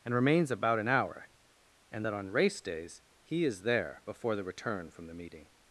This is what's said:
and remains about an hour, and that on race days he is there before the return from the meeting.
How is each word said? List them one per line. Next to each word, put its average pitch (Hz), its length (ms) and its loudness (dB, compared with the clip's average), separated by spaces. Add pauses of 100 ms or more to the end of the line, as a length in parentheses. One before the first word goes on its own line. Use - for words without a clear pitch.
and 123 100 -2
remains 139 380 6
about 113 280 2
an 107 80 0
hour, 120 420 0 (600)
and 107 140 -4
that 107 100 0
on 101 160 -6
race 170 300 2
days 85 420 -8 (200)
he 165 220 -2
is 101 180 -2
there 104 420 0
before 107 300 -4
the 101 80 -4
return 90 480 -6
from 85 160 -14
the 82 60 -14
meeting. 85 340 -14 (240)